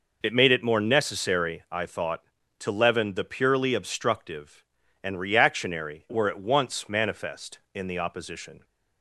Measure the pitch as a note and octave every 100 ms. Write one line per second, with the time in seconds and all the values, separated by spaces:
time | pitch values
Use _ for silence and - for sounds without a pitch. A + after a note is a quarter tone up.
0 | _ _ A2 A#2+ C3 B2+ A#2 A2 G#2+ C#3+
1 | - G2+ - F2+ E2 E2 _ F2 F2 -
2 | E2 E2 _ _ _ _ - G#2 A#2+ A#2
3 | G#2 F#2+ F#2 - C3 C3+ C3 A2+ F2+ -
4 | B2 G#2+ - D#2 D2 - _ _ _ _
5 | F#2+ F#2 G2 A2 D3 - F#2+ E2+ D#2 D2+
6 | _ A2+ G#2 F#2+ G2 C#3+ C3 - - G#2+
7 | G#2+ G2 D2+ C#2 - - _ G2 F#2 F2
8 | F2 - E2 E2 - - _ _ _ _